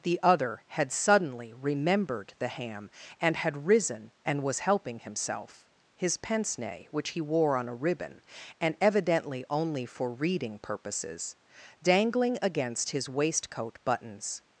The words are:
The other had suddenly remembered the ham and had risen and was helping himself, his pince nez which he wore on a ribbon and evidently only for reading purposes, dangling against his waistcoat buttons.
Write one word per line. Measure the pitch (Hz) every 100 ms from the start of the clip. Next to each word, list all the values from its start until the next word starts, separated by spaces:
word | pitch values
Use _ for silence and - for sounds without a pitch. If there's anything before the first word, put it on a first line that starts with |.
The | 180 175
other | 180 175 127 110 _
had | - 139
suddenly | - - 202 160 123 117
remembered | 120 139 143 156 202 170 117 98 -
the | 123
ham | - 123 104 101 - - -
and | 165
had | 160 165 143
risen | 151 220 - 110 110 _
and | - 143
was | 139 131
helping | - 202 - 117
himself, | 104 104 - 107 104 - _ _ _
his | _ 185 -
pince | - 220 208 -
nez | 110 90 -
which | 151 -
he | 170
wore | 151 160 156
on | 131 120
a |
ribbon | 120 151 165 73 - _ - - -
and | 165 156
evidently | 202 208 175 165 147 127 127
only | 147 160 147
for | 120 - 123
reading | 120 160 180 120 104
purposes, | - 104 101 - 82 85 - - _ - - -
dangling | 180 185 226 247 247 247
against | 196 156 123 117 -
his | 143 127
waistcoat | 131 156 156 - - 113 -
buttons. | - 120 117 101 - - _ _